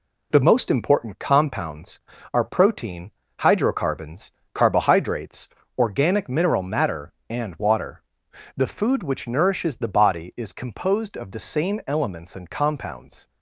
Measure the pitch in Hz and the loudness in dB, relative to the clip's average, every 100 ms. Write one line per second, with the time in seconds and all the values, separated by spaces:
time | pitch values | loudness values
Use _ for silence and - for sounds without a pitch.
0 | _ _ _ 113 131 247 - 135 - 143 | _ _ _ 4 6 4 2 -2 2 2
1 | 113 - - 143 156 117 82 76 87 - | 2 -12 2 4 4 -4 -8 -10 -16 -20
2 | _ - - 120 110 - 208 220 104 87 | _ -20 -2 -2 0 4 4 4 -8 -8
3 | 90 _ _ - 160 196 127 - 85 73 | -12 _ _ 0 2 4 2 0 -2 -2
4 | 78 90 - _ _ - 117 90 - 185 | -8 -12 -18 _ _ 2 4 4 4 4
5 | 120 80 80 - - _ _ - 117 104 | 2 -4 -6 -16 -20 _ _ -2 0 2
6 | 156 196 - 135 175 113 92 110 151 78 | 0 0 -2 0 2 0 0 -2 -2 -4
7 | 73 _ _ 120 107 78 104 110 69 - | -10 _ _ -6 -6 -2 0 0 -2 -12
8 | _ _ _ - - - 131 - 226 262 | _ _ _ -20 -14 -4 -4 0 0 0
9 | 156 135 - 123 185 190 165 - 113 104 | -2 -4 -2 0 0 0 -4 -4 -2 4
10 | 104 87 85 - 110 - 127 - 185 208 | 4 2 -8 -8 -8 -6 -10 -4 0 0
11 | 226 117 104 107 - 151 175 208 - 151 | -2 -10 -8 -8 -4 -2 -2 -4 -2 -2
12 | 120 87 87 95 90 - 147 147 90 65 | -2 -6 -10 -14 -12 -2 -2 0 -8 -10
13 | 64 - _ _ | -16 -20 _ _